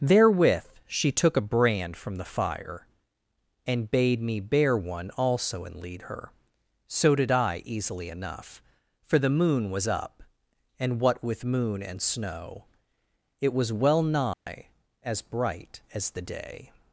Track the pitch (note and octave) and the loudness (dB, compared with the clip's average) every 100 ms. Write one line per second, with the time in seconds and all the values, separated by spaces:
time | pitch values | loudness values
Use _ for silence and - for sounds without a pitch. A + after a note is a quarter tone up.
0 | C#3 G3 A3+ F#3+ D3+ E2+ - - _ - | 6 8 8 8 4 4 -4 -20 _ 0
1 | D3 - E3 - G#2 A#2 A#2+ G2+ F2 E2 | 0 4 4 2 0 4 4 2 -4 -8
2 | - F#2 F2+ - F#2 D#2 - F2 _ _ | -8 -8 -6 -2 -2 -4 -10 -14 _ _
3 | _ _ _ _ _ _ - B2 A2 C3 | _ _ _ _ _ _ -4 -2 0 2
4 | B2+ A#2+ A#2 A2 G2 C#3+ C#3+ A#2 F2 F2 | 4 2 0 -4 0 2 4 2 -2 -6
5 | F2+ - B2+ B2 - F2+ F2 E2 F2 F2+ | -6 -2 0 0 -2 -6 -10 -10 -12 -12
6 | - - - _ _ _ _ _ _ - | -10 -12 -12 _ _ _ _ _ _ 0
7 | D#3 C#3+ B2+ B2+ A2+ F2 - A2 G2+ F2+ | 2 4 2 2 0 -4 -6 -6 -6 -8
8 | E2+ E2+ F#2 - - - _ _ _ _ | -8 -8 -8 -10 -14 -20 _ _ _ _
9 | _ D3+ C3 D3 F3 C3+ G2+ F#2+ G#2 F2 | _ 2 4 2 4 2 0 -2 -2 -2
10 | - _ - _ _ _ _ _ B2+ A#2+ | -4 _ -20 _ _ _ _ _ -4 2
11 | B2+ B2+ A#2+ A2 B2 B2+ A#2 G2+ G2 F2+ | 2 2 -4 -4 -2 -2 -2 -4 -8 -6
12 | - A#2+ G2+ E2 E2+ G#2+ - _ _ _ | -6 -4 -6 -8 -12 -14 -20 _ _ _
13 | _ _ _ _ C#3 B2+ A#2 G#2+ C3+ D#3+ | _ _ _ _ -2 0 -2 2 2 2
14 | D#3 D3+ B2 F2 - - - _ _ _ | 2 0 -2 -4 -10 -14 -18 _ _ _
15 | B2 A2 - A#2 A#2+ E2+ - - _ G#2+ | -8 -8 -6 -4 -4 -4 -14 -20 _ -8
16 | - F#2 F2+ E2 - - - _ _ | -8 -8 -10 -10 -12 -14 -18 _ _